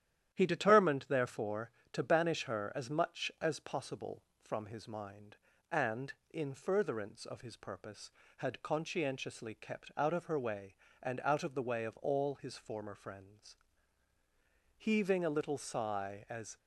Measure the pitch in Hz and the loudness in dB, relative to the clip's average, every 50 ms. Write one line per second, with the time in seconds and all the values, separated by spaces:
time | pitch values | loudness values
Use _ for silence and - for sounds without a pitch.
0 | _ _ _ _ _ _ _ - 190 170 175 165 - 196 214 214 190 160 143 135 | _ _ _ _ _ _ _ 2 4 4 4 4 8 10 10 10 10 8 4 2
1 | - - 143 131 123 117 - - 113 104 104 107 117 110 _ _ _ _ - - | 0 2 2 2 2 2 0 -4 -4 -2 -2 -4 -6 -8 _ _ _ _ -4 -4
2 | 143 120 165 160 170 170 156 - - - 117 104 101 104 - 147 123 120 147 156 | 2 4 4 4 4 2 0 -2 -2 -2 -2 -2 -2 -2 -4 -6 -6 -2 0 0
3 | 170 - _ - - 175 - _ - 160 147 - _ - - 139 - - 147 113 | 0 0 _ -8 -8 -8 -6 _ -2 -2 -2 -2 _ -6 -6 -6 -4 -6 -10 -8
4 | 113 98 101 104 _ _ _ _ _ - 131 110 107 101 117 110 - 120 107 107 | -8 -10 -10 -10 _ _ _ _ _ -4 -4 -4 -4 -6 -10 -12 -10 -10 -8 -8
5 | 104 98 101 104 104 104 - _ _ _ _ _ _ _ - 156 131 113 110 120 | -8 -10 -12 -16 -20 -20 -20 _ _ _ _ _ _ _ 0 2 2 2 0 -2
6 | 139 135 - _ _ _ - 160 151 139 135 - - - 185 208 202 151 120 110 | -6 -8 -10 _ _ _ -6 -4 -4 -4 -6 -6 -2 2 2 2 2 2 -2 -4
7 | 101 104 - - - - 123 - - 113 107 _ - 107 98 - - 107 101 - | -6 -8 -10 -14 -12 -12 -12 -12 -12 -14 -14 _ -10 -10 -10 -10 -10 -14 -14 -14
8 | - - _ - - - _ - - 131 117 - - - 160 156 160 - - 180 | -16 -18 _ -20 -20 -20 _ -4 -4 -4 -4 -4 -2 0 0 0 0 -2 -2 0
9 | 156 135 131 - - 127 - - 127 113 107 _ - - 127 - - - - - | 0 0 -2 -2 -6 -8 -8 -8 -8 -8 -8 _ -10 -10 -10 -10 -10 -10 -2 0
10 | 143 156 170 175 - - 160 147 123 113 104 101 98 95 - _ - - _ _ | 2 2 2 0 -2 -2 -2 0 0 0 -2 -4 -8 -14 -20 _ -20 -20 _ _
11 | - 131 123 127 - 139 147 147 160 147 131 143 120 120 120 113 113 113 110 - | -4 -4 -2 0 2 2 2 4 2 -2 -2 -2 0 0 0 0 -2 -4 -6 -4
12 | - 151 139 139 139 143 135 - - 131 - - - - 113 107 104 104 101 - | -2 0 2 2 0 -2 -4 -6 -10 -10 -10 -10 -10 -8 -6 -6 -6 -8 -12 -10
13 | - 117 98 98 95 98 104 104 _ - - _ _ _ _ _ _ _ _ _ | -12 -12 -12 -12 -16 -20 -20 -20 _ -20 -20 _ _ _ _ _ _ _ _ _
14 | _ _ _ _ _ _ _ _ _ _ _ _ _ _ _ _ - 220 220 214 | _ _ _ _ _ _ _ _ _ _ _ _ _ _ _ _ 0 4 4 4
15 | 202 175 196 180 175 160 147 151 147 - 147 127 - - - 131 113 107 104 101 | 6 4 4 4 4 2 2 2 0 0 -2 -4 -4 -4 -2 -2 0 0 0 -2
16 | 98 98 101 101 110 - 120 117 107 - - _ _ | -2 -4 -8 -10 -10 -10 -10 -10 -8 -10 -14 _ _